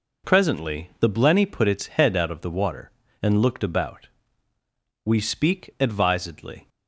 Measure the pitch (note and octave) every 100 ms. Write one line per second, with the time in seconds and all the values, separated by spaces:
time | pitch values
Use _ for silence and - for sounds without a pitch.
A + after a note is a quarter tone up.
0 | _ _ - F#3 F#3 E2 D#2+ D2+ E2 _
1 | A#2 G2+ C3+ F#3 G3+ - G#2 G2 - -
2 | C#3 F#2 E2 E2+ F2+ F2 G2 C2 - _
3 | _ _ G#2 G#2 A#2+ - F#2+ E2 C#2+ -
4 | - _ _ _ _ _ _ _ _ _
5 | - A2+ G#2 - D#3 F#3+ - _ C3 G2+
6 | F2+ F2+ F2 D#2 F2+ - _ _